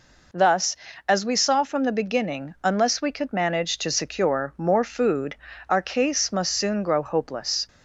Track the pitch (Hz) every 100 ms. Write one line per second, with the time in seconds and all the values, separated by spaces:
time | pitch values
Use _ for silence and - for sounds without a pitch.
0 | _ - _ 175 185 175 - - - -
1 | - 196 214 247 - 269 285 285 262 220
2 | 202 240 196 139 139 - 190 202 233 -
3 | 294 - 285 190 170 170 170 - 165 -
4 | 156 - 175 135 139 - 165 208 240 -
5 | 240 147 139 - - - - 185 185 247
6 | 277 285 - 196 180 - 202 208 185 151
7 | 147 160 151 123 - - - _